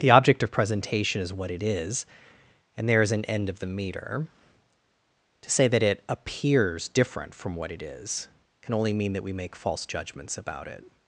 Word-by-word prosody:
The 135 - +6
object 135 +3 +10
of 115 - +2
presentation 105 0 +1
is 90 -1 -5
what 95 -1 -6
it 90 - -7
is, 105 -6 -1 0.7
and 115 +1 -3
there 110 -2 +7
is 110 - +3
an 105 -1 0
end 105 -3 -2
of 95 0 -6
the 95 - -7
meter. 100 - -5 1.1
To - - -13
say 135 - +7
that 115 -2 +4
it 100 -2 +3
"appears 110 - +1
different - - 0
from 85 - -8
what 80 -1 -6
it - - -11
is" - - -6 0.3
can 115 - -4
only 110 -1 +1
mean 105 -2 -1
that 95 - -4
we 95 - -6
make 90 -2 -8
false - - -3
judgments - - -7
about - - -9
it. - - -14
105 Hz, 195 wpm, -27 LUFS, 95-115 Hz, 1.1 s, object